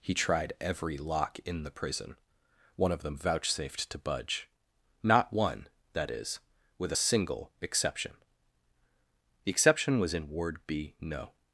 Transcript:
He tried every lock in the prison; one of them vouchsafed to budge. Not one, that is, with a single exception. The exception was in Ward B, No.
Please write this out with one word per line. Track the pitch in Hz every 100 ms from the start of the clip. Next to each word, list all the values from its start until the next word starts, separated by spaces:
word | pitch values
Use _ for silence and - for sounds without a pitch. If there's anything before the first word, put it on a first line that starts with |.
He | -
tried | 90 - 82 80 -
every | 87 82 80 71
lock | 78 78 73 -
in | - 85
the | 76
prison; | - - - - - _ _ _ _ _
one | - 90
of | 85
them | 78
vouchsafed | 73 90 82 - - 69 - -
to | -
budge. | - 65 - - - _ _ _ _ _
Not | 110 117 -
one, | 104 98 53 - _ _
that | 82 76
is, | 57 55 - _ _ _ _
with | 87
a |
single | 78 - 113 92 62 - _
exception. | 87 - - - - - _ _ _ _ _ _ _ _ _ _ _ _
The | -
exception | 92 156 151 - 131
was | 90
in | 87 76
Ward | 78 85 78 -
B, | 78 76 _
No. | 80 71 60 _ _